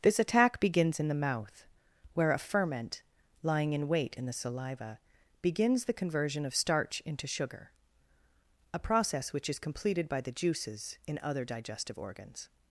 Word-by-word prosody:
This 210 0 +7
attack 240 +2 +6
begins 170 -4 +4
in 155 0 +1
the - - +1
mouth, 135 -8 -3 0.5
where 160 -2 +4
a - - +2
ferment, 160 - -1 0.4
lying 150 -2 +2
in 145 0 -1
wait 160 -5 +1
in 125 - -7
the 125 - -5
saliva, 125 -2 -6 0.4
begins 225 +8 +3
the 240 - +1
conversion 150 -7 -1
of 135 -3 -5
starch 155 -3 +2
into 150 -2 -6
sugar, - - -5 1.0
a - - -3
process 215 -12 +1
which 145 0 -3
is 145 -2 -3
completed 170 +2 -2
by 135 -1 -1
the 130 0 -7
juices 120 -8 -3
in 150 -1 -4
other 140 -3 -3
digestive 115 -2 -7
organs. - - -11
150 Hz, 160 wpm, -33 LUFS, 130-175 Hz, 1.0 s, This